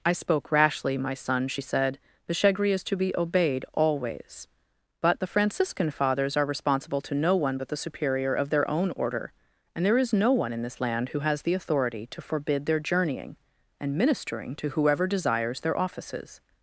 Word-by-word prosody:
"I 170 - +4
spoke 165 -4 -1
rashly, 150 -3 +4
my 135 0 -2
son," 130 -1 -1
she 135 +1 -3
said. 135 0 0 0.3
"The 170 - -2
Shegri 200 +2 +4
is 190 -2 -1
to 200 - -1
be 190 0 -1
obeyed 170 -6 +1
always; 145 -6 -1 0.5
but 170 +1 +3
the 185 - -2
Franciscan 205 - +1
Fathers 135 0 0
are 145 - +4
responsible 140 -1 -1
to 140 - -6
no 165 +6 +3
one 135 -7 +1
but 135 0 -6
the 150 0 -2
Superior 135 -4 -1
of 140 +1 -1
their 145 -1 +2
own 175 +4 +1
order; - - -4 0.4
and 170 - -1
there 220 +5 +5
is 250 -3 0
no 215 +4 +4
one 240 - +1
in 115 - -5
this 120 +2 -7
land 120 0 -1
who 145 - -3
has 150 0 0
the 170 - 0
authority 130 - -1
to - - -11
forbid 145 -2 -2
their 160 0 +2
journeying 165 -1 -1 0.4
and 140 0 -4
ministering 170 - 0
to 150 -1 -4
whoever 150 +4 +2
desires 125 -11 0
their 160 - -1
offices. 185 0 -5
150 Hz, 190 wpm, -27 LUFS, 135-180 Hz, 0.5 s, there